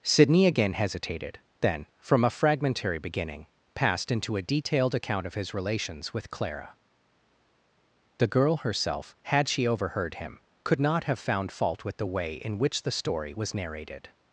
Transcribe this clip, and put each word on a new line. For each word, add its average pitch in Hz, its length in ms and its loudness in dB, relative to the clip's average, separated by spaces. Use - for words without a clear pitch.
Sidney 156 440 6
again 110 260 4
hesitated, 87 640 -4
then, 78 240 0
from 123 240 4
a 120 80 6
fragmentary 131 680 0
beginning, 78 480 -6
passed 98 340 0
into 113 260 -2
a 95 60 0
detailed 135 540 0
account 101 320 -2
of - 80 -10
his 101 180 -4
relations 95 580 -4
with - 200 -8
Clara. 76 440 -8
The 127 80 6
girl 139 320 4
herself, 85 680 -4
had 143 240 2
she 123 200 0
overheard 101 480 0
him, - 240 -10
could 151 160 2
not 151 240 2
have 127 160 -2
found 98 320 -2
fault - 340 -2
with 98 120 -4
the 107 100 -4
way 90 260 -2
in 104 240 -6
which 135 240 -2
the 131 100 -4
story 78 440 -4
was 104 200 -4
narrated. 78 560 -8